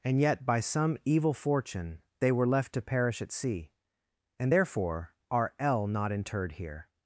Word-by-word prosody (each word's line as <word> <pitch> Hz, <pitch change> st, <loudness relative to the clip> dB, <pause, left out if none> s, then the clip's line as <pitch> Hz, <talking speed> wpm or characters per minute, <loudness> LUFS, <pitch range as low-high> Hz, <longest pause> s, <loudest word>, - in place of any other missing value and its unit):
And 130 Hz, +1 st, +2 dB
yet 145 Hz, -2 st, +3 dB
by 120 Hz, -2 st, +3 dB
some 155 Hz, +7 st, +1 dB
evil 155 Hz, +2 st, +4 dB
fortune 110 Hz, -, -3 dB, 0.2 s
they 130 Hz, 0 st, +4 dB
were 125 Hz, 0 st, +3 dB
left 135 Hz, -4 st, +1 dB
to 130 Hz, -, -2 dB
perish 120 Hz, -2 st, 0 dB
at -, -, -8 dB
sea, 90 Hz, -, -4 dB, 0.7 s
and 130 Hz, +3 st, 0 dB
therefore 90 Hz, -, +1 dB
are 120 Hz, -2 st, +1 dB
l 130 Hz, -7 st, +1 dB
not 105 Hz, 0 st, -1 dB
interred 100 Hz, -4 st, -4 dB
here. 80 Hz, -2 st, -11 dB
120 Hz, 170 wpm, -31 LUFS, 100-135 Hz, 0.7 s, evil